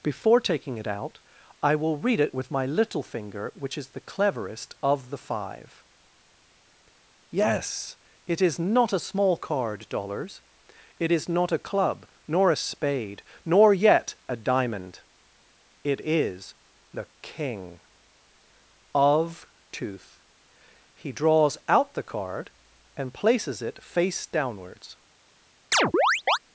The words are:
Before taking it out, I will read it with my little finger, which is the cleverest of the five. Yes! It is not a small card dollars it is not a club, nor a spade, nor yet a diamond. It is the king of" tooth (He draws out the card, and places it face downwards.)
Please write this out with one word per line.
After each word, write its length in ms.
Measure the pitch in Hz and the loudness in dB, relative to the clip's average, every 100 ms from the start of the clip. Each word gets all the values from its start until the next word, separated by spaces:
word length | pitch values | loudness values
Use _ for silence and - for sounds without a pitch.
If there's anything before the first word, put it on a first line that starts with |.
Before 360 | 156 - 220 240 | -4 0 4 4
taking 380 | 233 156 - 117 | 4 -4 -4 -6
it 100 | 107 | -4
out, 320 | 101 135 - _ - - - | -6 -8 -12 _ -20 -20 -2
I 120 | 147 | 0
will 220 | 151 160 147 | 2 0 -2
read 220 | 220 214 | 0 2
it 140 | 143 | 0
with 160 | 131 131 | -2 -4
my 140 | 139 | -4
little 380 | 131 165 220 180 | -2 0 -2 -2
finger, 480 | - 117 104 101 107 | -6 -10 -8 -8 -10
which 220 | 196 139 - | -8 -8 -8
is 120 | 131 | -10
the 100 | 131 | -14
cleverest 760 | - - 202 131 95 110 - - | -12 0 0 0 -8 -10 -14 -4
of 280 | 139 143 127 | 0 0 -2
the 80 | 135 | -12
five. 680 | - 110 98 107 - - _ _ _ _ _ _ _ _ _ _ _ _ _ _ _ | -6 -6 -6 -12 -18 -20 _ _ _ _ _ _ _ _ _ _ _ _ _ _ _
Yes! 680 | 170 214 214 - - - - _ _ - | 0 0 0 -4 -10 -10 -16 _ _ -6
It 140 | 165 | 2
is 160 | 185 156 | 2 2
not 360 | 175 233 233 | 0 2 2
a 60 | 185 | 0
small 380 | - 196 196 175 | -2 0 2 2
card 500 | - 143 113 104 - | -2 -2 -2 -6 -6
dollars 520 | 117 101 104 185 - _ _ - - - _ | -4 -4 -6 -8 -12 _ _ -20 -20 -20 _
it 100 | 165 | 0
is 200 | 170 165 | 0 0
not 200 | 170 180 | 0 0
a 80 | - | -2
club, 480 | - 196 165 101 - _ - | 0 0 0 -2 -10 _ -2
nor 240 | 165 190 | 2 4
a 40 | 151 | 2
spade, 680 | - - 143 139 104 101 - - 165 | -4 -4 -2 -2 -4 -10 -18 -12 2
nor 260 | 180 214 | 6 8
yet 440 | 196 214 143 - - - | 8 6 6 2 -14 -8
a 80 | 120 | -4
diamond. 640 | 110 127 123 104 92 - _ _ _ _ _ _ _ _ | 0 2 0 -4 -8 -16 _ _ _ _ _ _ _ _
It 200 | 147 139 | -4 -4
is 500 | - 160 117 92 - - _ _ _ | 0 0 0 -4 -14 -20 _ _ _
the 140 | 113 101 _ | -12 -12 _
king 580 | - - 143 107 90 90 _ _ _ _ _ _ _ _ _ _ _ | -16 -8 -6 -6 -10 -16 _ _ _ _ _ _ _ _ _ _ _
of" 540 | 143 143 151 170 165 - _ _ | 2 4 4 0 -6 -20 _ _
tooth 460 | - 110 98 - _ _ _ _ _ _ _ _ | -10 -8 -10 -18 _ _ _ _ _ _ _ _
(He 200 | _ 147 | _ -12
draws 420 | 123 156 160 151 - - | 0 4 6 4 2 2
out 240 | 190 277 | 4 4
the 80 | - | -6
card, 480 | - 107 92 98 175 _ _ _ _ - | -6 -6 -6 -8 -10 _ _ _ _ -8
and 160 | 131 | -8
places 480 | - 214 247 - 113 | 0 2 2 -2 -6
it 200 | 117 - | -8 -10
face 440 | - 175 185 - - | -4 0 0 -2 -4
downwards.) 720 | 160 135 101 90 - - - _ _ _ _ _ _ _ - - 403 - - - 427 _ | -2 -2 -6 -12 -16 -20 -20 _ _ _ _ _ _ _ 0 2 2 2 2 -2 -2 _